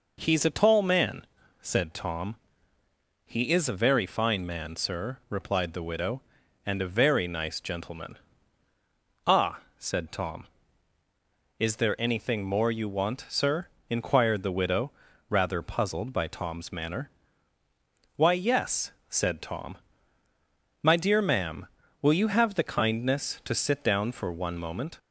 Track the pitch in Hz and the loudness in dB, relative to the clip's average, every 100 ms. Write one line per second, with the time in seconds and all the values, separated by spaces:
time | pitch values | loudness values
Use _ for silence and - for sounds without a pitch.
0 | _ - - 160 156 - 220 220 190 180 | _ -6 0 2 2 4 6 6 4 2
1 | 110 - - _ _ _ - 104 82 - | 2 -4 -16 _ _ _ -2 -2 -2 -4
2 | 87 82 95 110 _ _ _ _ _ _ | -4 -4 -6 -8 _ _ _ _ _ _
3 | _ _ _ 113 120 175 135 95 117 135 | _ _ _ -4 2 0 0 2 4 4
4 | 90 - 113 101 87 85 80 82 - 87 | 0 0 0 0 -2 -6 -6 -6 -4 -4
5 | 107 131 _ 101 - 95 87 87 82 82 | -6 -8 _ -6 0 0 0 -4 -6 -4
6 | 92 131 _ _ _ _ - 98 92 98 | -4 -4 _ _ _ _ -4 -2 0 2
7 | 143 131 87 82 80 - - 87 - 82 | 4 2 0 -4 -6 -6 -8 -8 -8 -12
8 | - - _ _ _ _ _ _ _ _ | -12 -14 _ _ _ _ _ _ _ _
9 | _ _ - 185 92 - - _ - 92 | _ _ 2 4 2 -4 -18 _ -4 -4
10 | 82 - 87 82 - _ _ _ _ _ | -4 -6 -6 -6 -16 _ _ _ _ _
11 | _ _ _ _ _ _ 113 104 110 - | _ _ _ _ _ _ -2 2 0 2
12 | 117 113 - 110 98 101 117 113 107 98 | -2 -2 -2 -2 0 0 0 0 -4 0
13 | 98 127 - - 143 156 - _ _ 117 | -2 -2 -6 -2 0 -2 -6 _ _ -4
14 | - 135 117 107 98 90 90 92 139 _ | 4 4 6 2 0 0 2 2 -2 _
15 | - _ _ 101 92 90 - - 101 82 | -20 _ _ 2 2 0 -4 -2 -2 -2
16 | 117 110 82 - 87 82 - 85 82 92 | -4 -2 -4 -4 -6 -6 -8 -8 -6 -6
17 | 143 _ _ _ _ _ _ _ _ _ | -8 _ _ _ _ _ _ _ _ _
18 | _ - 160 180 190 247 - - - _ | _ 2 4 4 2 0 0 -6 -8 _
19 | _ - 95 80 - 85 - 98 _ _ | _ -2 0 -2 -6 -8 -8 -12 _ _
20 | _ _ _ _ _ _ _ _ 151 170 | _ _ _ _ _ _ _ _ 2 2
21 | 180 214 196 110 85 82 - _ _ _ | 4 2 2 0 0 -6 -14 _ _ _
22 | 143 165 208 202 233 196 - - 110 113 | 2 4 2 2 2 0 -2 0 0 2
23 | 123 139 - - - 127 - 139 - 101 | 0 -2 -4 -10 -4 -2 0 0 2 2
24 | 110 - 92 85 87 87 85 87 156 - | 0 -2 -6 -2 -4 -2 -4 -6 -6 -10
25 | _ | _